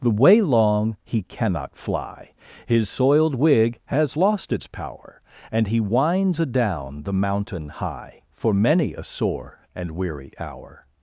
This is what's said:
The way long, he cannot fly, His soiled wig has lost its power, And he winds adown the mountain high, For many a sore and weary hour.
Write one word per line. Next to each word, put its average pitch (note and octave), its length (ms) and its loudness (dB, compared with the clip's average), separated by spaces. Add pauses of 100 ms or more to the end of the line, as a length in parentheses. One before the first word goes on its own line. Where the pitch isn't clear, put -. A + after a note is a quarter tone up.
The C3 80 0
way C#3 320 6
long, A2 640 2
he A2+ 180 -2
cannot F2 540 -4
fly, - 560 -8 (340)
His A2+ 240 2
soiled D3 460 2
wig A#2+ 500 4
has D3 320 -2
lost F#3 380 0
its F#2+ 120 -4
power, - 560 -12 (300)
And A2+ 160 2
he A2+ 140 2
winds D#3+ 580 2
adown F#2 640 -2
the F#2+ 100 -4
mountain G2 540 -2
high, D2+ 540 -8 (120)
For A2+ 200 0
many A#2 400 2
a F#2 100 -10
sore C#2+ 560 -6 (160)
and F2 160 -6
weary D#2+ 480 -6
hour. C#2 460 -12 (180)